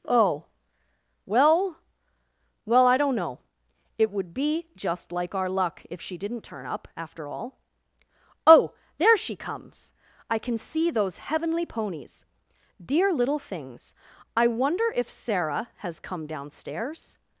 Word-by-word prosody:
Oh, 200 -11 +3 0.8
well 315 - +4 0.9
well, 250 +3 +6
I 250 +1 +6
don't 280 -2 +2
know. 175 - -4 0.6
It 220 0 +5
would 195 -4 -5
be 305 +5 -1
just 175 -2 -4
like 175 +2 -4
our 190 -1 0
luck 185 -2 -2
if 175 -1 -8
she 180 - -6
didn't 215 +5 -5
turn 135 -8 -12
up, - - -6
after 165 -2 -8
all. 240 - -8 0.9
Oh, 320 0 +10 0.2
there 455 - +8
she 400 - -2
comes. - - -8 0.3
I 225 - 0
can 235 0 -3
see 320 +9 0
those 205 - -1
heavenly 330 +2 -1
ponies. 200 - -6 0.6
Dear 355 - +3
little 280 0 +1
things. 150 - -9 0.4
I 235 +1 +6
wonder 285 - +1
if 245 -1 0
Sarah 180 -1 -2
has 175 -5 -6
come 175 -4 -7
downstairs 155 - -4
225 Hz, 140 wpm, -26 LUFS, 175-290 Hz, 0.9 s, Oh